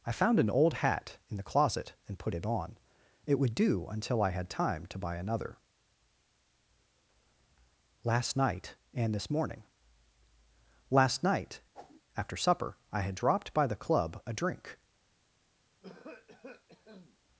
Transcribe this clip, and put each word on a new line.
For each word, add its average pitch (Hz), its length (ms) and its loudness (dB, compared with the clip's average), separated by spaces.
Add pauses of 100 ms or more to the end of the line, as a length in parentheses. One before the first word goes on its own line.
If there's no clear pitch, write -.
I 120 80 -4
found 208 280 4
an 123 100 4
old 147 260 4
hat - 420 -2 (120)
in 104 80 -4
the 98 60 -6
closet - 500 2 (140)
and 98 120 -10
put - 140 -4
it 90 120 -4
on. 101 320 -4 (480)
It 143 120 2
would 123 160 2
do 131 340 0
until 110 340 -2
I 95 100 4
had 90 180 -4
time 87 380 -2
to - 100 -10
buy 87 200 -4
another. 98 400 -4 (2500)
Last 117 320 2
night 113 400 0 (200)
and 113 180 0
this 104 160 -4
morning. 147 340 -2 (1300)
Last 131 340 4
night, 165 380 0 (560)
after - 180 -4
supper, - 420 0 (140)
I 107 100 -2
had 95 140 -2
dropped 139 400 0
by 147 140 2
the 110 80 -2
Club 85 500 0
a 113 80 -6
drink. - 440 -4 (2500)